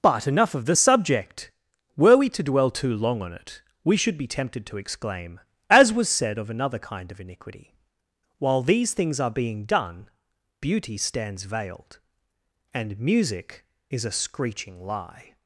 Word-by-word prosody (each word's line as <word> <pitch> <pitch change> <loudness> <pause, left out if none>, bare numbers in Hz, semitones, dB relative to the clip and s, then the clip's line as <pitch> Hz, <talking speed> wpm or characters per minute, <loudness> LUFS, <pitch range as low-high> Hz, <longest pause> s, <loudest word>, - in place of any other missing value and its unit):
But - - +3
enough 155 +6 +2
of 130 -5 -6
the 170 - +2
subject! 260 +1 +3 0.4
Were 250 +2 +9
we 275 -2 +2
to - - -5
dwell 135 -2 +2
too 125 -1 -3
long 115 0 -2
on 90 -2 -11
it, - - -17 0.2
we 185 +6 +3
should 200 -3 0
be 135 - -6
tempted 125 -3 -7
to 105 - -12
exclaim, 95 -3 -9 0.3
as 275 -4 +10
was 230 -4 0
said 105 - 0
of 110 0 -8
another 125 0 -4
kind 90 -2 -13
of 100 - -17
iniquity, 90 -2 -19 0.6
"While 130 -1 0
these 220 - +2
things 165 - -2
are 125 -4 -1
being 110 -3 -5
done, 100 +1 -3 0.5
beauty 145 - -4
stands 100 -2 -5
veiled, 100 -3 -10 0.8
and 105 -3 -7
music 180 - -2 0.2
is 125 -3 -5
a 115 - -5
screeching 100 -6 -6
lie." 105 +1 -10
120 Hz, 165 wpm, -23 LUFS, 105-155 Hz, 0.8 s, as